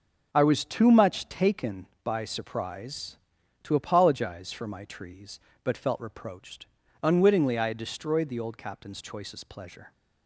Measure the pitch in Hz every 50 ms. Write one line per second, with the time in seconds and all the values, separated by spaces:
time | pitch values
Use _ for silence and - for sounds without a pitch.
0 | _ _ _ _ _ _ _ 151 147 151 147 - - _ - - 220 247 233 226
1 | 208 185 - - - _ - - 185 196 202 - - 113 98 95 90 _ _ _
2 | _ 120 113 113 110 - - - 101 - - 120 95 92 90 95 104 131 143 -
3 | - - - _ _ _ _ _ _ _ _ _ _ - 156 143 - - 180 175
4 | 185 165 135 - 120 92 85 87 92 - - - 117 107 98 92 104 - - -
5 | 101 87 87 95 104 98 - - _ _ _ _ _ 127 123 - - 135 120 -
6 | 117 110 _ - - 110 92 95 - - - - - _ _ _ _ _ _ _
7 | - 156 175 175 185 202 202 185 147 127 120 117 113 113 113 110 113 - - -
8 | - 156 156 160 160 139 123 117 113 113 113 - - 107 98 _ - 104 98 -
9 | - - - 104 101 - - - - _ - 107 92 90 - - - - _ _
10 | _ _ _ _ _